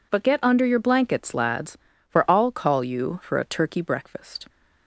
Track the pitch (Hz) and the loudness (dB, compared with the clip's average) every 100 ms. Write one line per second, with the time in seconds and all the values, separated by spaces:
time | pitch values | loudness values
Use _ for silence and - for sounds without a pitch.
0 | _ 202 254 294 254 247 254 240 240 262 | _ 0 2 2 2 2 2 0 2 2
1 | 254 123 - 131 117 120 151 - _ _ | 2 -2 -4 -2 -2 -2 -8 -18 _ _
2 | _ 170 - 190 247 - 151 139 127 123 | _ 2 4 2 2 -2 -2 0 -2 -6
3 | 131 180 - 135 131 - 156 175 165 127 | -6 -8 -4 -4 -4 -4 -2 -4 -4 -6
4 | - - - - - _ _ _ | -8 -20 -18 -20 -20 _ _ _